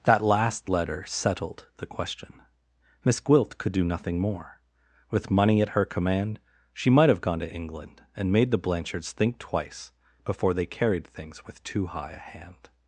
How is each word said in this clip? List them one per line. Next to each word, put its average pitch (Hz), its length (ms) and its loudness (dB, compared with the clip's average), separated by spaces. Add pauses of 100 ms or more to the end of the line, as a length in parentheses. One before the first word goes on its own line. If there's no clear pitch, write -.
That 107 200 6
last 107 480 0
letter 85 400 -2
settled - 580 -4 (120)
the - 80 -10
question - 540 -12 (640)
Miss 123 160 2
Gwilt - 400 2
could 92 140 -2
do 95 100 2
nothing 87 380 -2
more. 98 400 -6 (500)
With - 180 -2
money 104 320 6
at 104 100 0
her 98 140 2
command, 95 540 -2 (340)
she - 160 -2
might 147 200 6
have 101 120 2
gone 82 200 -2
to 82 120 -8
England 80 500 -12 (120)
and 95 160 -2
made 120 220 2
the 92 120 -2
Blanchards 87 460 -4
think 117 280 -2
twice - 520 -8 (320)
before 95 300 0
they 87 140 -2
carried 98 380 -2
things - 400 -16
with - 200 -20
too 98 220 -4
high 80 260 -10
a - 240 -18
hand. 87 320 -20 (180)